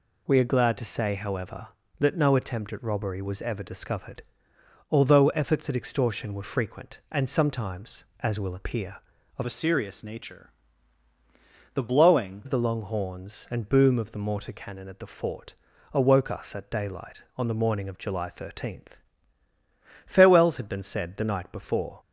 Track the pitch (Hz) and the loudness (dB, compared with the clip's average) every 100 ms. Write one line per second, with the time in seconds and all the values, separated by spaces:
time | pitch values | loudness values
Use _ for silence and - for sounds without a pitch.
0 | _ _ - 135 120 127 120 113 113 - | _ _ 0 2 4 2 2 0 -4 -2
1 | 107 98 107 95 92 - 113 _ _ _ | -2 -2 -4 -6 -6 -12 -14 _ _ _
2 | 143 170 143 135 - 117 104 107 117 104 | 0 2 4 4 0 -6 -6 -8 -4 -4
3 | 101 95 98 98 120 104 101 101 - 104 | -4 -6 -6 -4 -6 -6 -8 -8 -4 -6
4 | - - - _ _ _ _ _ _ 147 | -6 -18 -20 _ _ _ _ _ _ 2
5 | 135 143 139 160 143 156 - 127 - - | 8 8 8 2 0 0 0 -4 -2 0
6 | 123 - 107 101 98 - 110 - - - | 0 -2 -8 -8 -4 -2 -4 -8 -16 -20
7 | _ 147 131 - 147 123 101 92 107 - | _ -4 0 2 2 0 -6 -6 -10 -12
8 | - _ 117 104 95 90 - 120 90 - | -14 _ -2 -2 -4 -6 -6 -6 -6 -12
9 | _ _ _ - 113 - 160 165 98 - | _ _ _ -8 -4 -2 0 0 -2 -8
10 | 107 113 - 90 - _ _ _ _ _ | -10 -12 -12 -18 -20 _ _ _ _ _
11 | _ _ _ _ _ _ _ - 113 131 | _ _ _ _ _ _ _ -6 0 6
12 | 170 151 95 98 113 131 117 113 98 110 | 6 6 0 -12 -4 0 0 -2 -4 -4
13 | 92 92 95 - - 120 107 135 135 123 | -4 -8 -12 -12 -6 -6 2 6 6 4
14 | 107 107 104 104 - 101 - 95 95 95 | -4 -6 -4 -4 -6 -12 -12 -12 -12 -12
15 | 101 - 101 82 - - _ _ _ 147 | -14 -6 -6 -6 -14 -20 _ _ _ 2
16 | 127 135 127 82 - 101 - 110 101 87 | 6 4 4 -6 -6 -10 -6 -6 -4 -8
17 | - - _ - 117 110 113 104 98 92 | -14 -18 _ -4 -2 0 0 0 -4 -6
18 | - 92 87 - 87 - 117 - - - | -4 -4 -4 -8 -12 -8 -8 -8 -16 -20
19 | _ _ _ _ _ _ _ _ _ - | _ _ _ _ _ _ _ _ _ -20
20 | - - 185 175 170 156 104 98 95 107 | 0 8 10 10 6 2 -6 -6 -4 -4
21 | 85 98 110 98 87 101 - 110 80 - | -4 -2 -2 -2 -6 -12 -2 -2 -2 -10
22 | _ | _